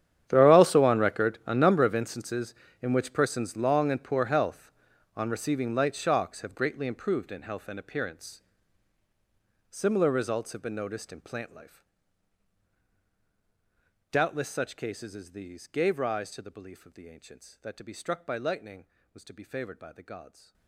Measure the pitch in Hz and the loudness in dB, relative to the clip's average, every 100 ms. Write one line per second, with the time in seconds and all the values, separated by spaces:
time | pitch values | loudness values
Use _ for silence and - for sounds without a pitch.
0 | _ _ _ 131 139 165 175 151 135 113 | _ _ _ 8 10 10 10 6 6 4
1 | 104 - 110 - - 117 165 185 120 113 | 2 2 -2 -2 -4 4 6 6 4 2
2 | 117 120 - 120 117 - - _ 123 127 | -4 -8 -6 -8 -8 -14 -20 _ 0 0
3 | - - 143 123 110 110 123 147 147 131 | 0 0 0 0 -6 -2 2 2 2 -2
4 | - 135 120 147 98 - - _ _ _ | -2 -2 2 0 0 -4 -20 _ _ _
5 | _ - 113 113 - 139 120 117 139 - | _ -6 -4 -4 -2 -2 -2 0 -2 -2
6 | 170 135 87 - 101 - 139 139 135 110 | 0 0 0 -8 -14 -4 -4 -4 -8 -6
7 | - 165 92 92 - 101 - 101 - 147 | -2 -2 -4 -12 -10 -10 -10 -12 -8 -6
8 | 104 82 - - _ _ _ _ _ _ | -6 -10 -20 -20 _ _ _ _ _ _
9 | _ _ _ _ _ _ _ - 196 214 | _ _ _ _ _ _ _ -2 0 4
10 | 160 131 117 113 110 110 117 107 101 110 | 4 2 0 -4 -4 -10 -8 -6 -6 -8
11 | - 80 - 120 117 - 78 _ _ _ | -12 -18 -10 -10 -10 -16 -20 _ _ _
12 | _ _ _ _ _ _ _ _ _ _ | _ _ _ _ _ _ _ _ _ _
13 | _ _ _ _ _ _ _ _ _ _ | _ _ _ _ _ _ _ _ _ _
14 | _ 143 160 147 135 - 127 - 117 101 | _ 0 0 -2 -6 -6 -6 -6 -10 -8
15 | 113 101 87 98 90 87 - 143 180 147 | -12 -14 -14 -14 -14 -16 -10 -2 -2 0
16 | 123 107 101 - 101 107 95 90 - - | -2 -4 -6 -14 -16 -16 -18 -18 -20 -20
17 | 85 80 - 65 - _ 110 - 104 104 | -20 -20 -20 -20 -20 _ -14 -14 -16 -10
18 | - 175 - 117 139 175 107 95 - _ | -6 -6 -6 -4 -4 -4 -10 -18 -20 _
19 | _ 104 - 98 98 131 117 87 82 78 | _ -20 -20 -20 -10 -10 -10 -12 -18 -20
20 | 90 95 71 - - _ | -18 -18 -18 -20 -20 _